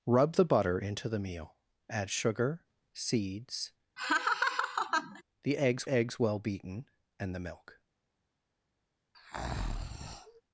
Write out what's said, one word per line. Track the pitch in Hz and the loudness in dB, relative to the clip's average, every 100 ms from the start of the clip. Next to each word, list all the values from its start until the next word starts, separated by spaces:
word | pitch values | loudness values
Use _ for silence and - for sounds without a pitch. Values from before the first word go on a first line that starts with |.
| - | 6
Rub | 120 151 | 6 6
the | 165 | 6
butter | 175 120 95 92 | 6 6 6 2
into | 101 104 113 | -2 -6 -2
the | 107 | -2
meal, | 95 87 76 _ _ _ - | -2 -6 -10 _ _ _ -8
add | 113 98 | -4 -2
sugar, | - 120 107 123 165 _ _ _ | 0 0 2 0 -2 _ _ _
seeds, | - - 120 98 98 123 - - _ _ - - 320 - 466 523 508 - - 403 320 226 196 _ _ | -10 -2 -2 -2 -6 -10 -10 -10 _ _ -10 -2 0 0 0 0 0 -4 -4 0 -2 -2 -16 _ _
the | 127 143 | -2 4
eggs | 135 127 - | 4 2 2
eggs | 127 120 - | 2 2 2
well | 113 104 | 0 2
beaten, | 107 98 - 98 139 _ _ _ | -2 -4 -6 -10 -12 _ _ _
and | 101 | -6
the | 92 | -4
milk. | 85 80 - - _ _ _ _ _ _ _ _ _ _ _ _ _ - - - - - - - - - - - 440 466 _ | -8 -10 -18 -20 _ _ _ _ _ _ _ _ _ _ _ _ _ -20 -10 -6 -4 -2 -2 -4 -6 -10 -12 -14 -18 -20 _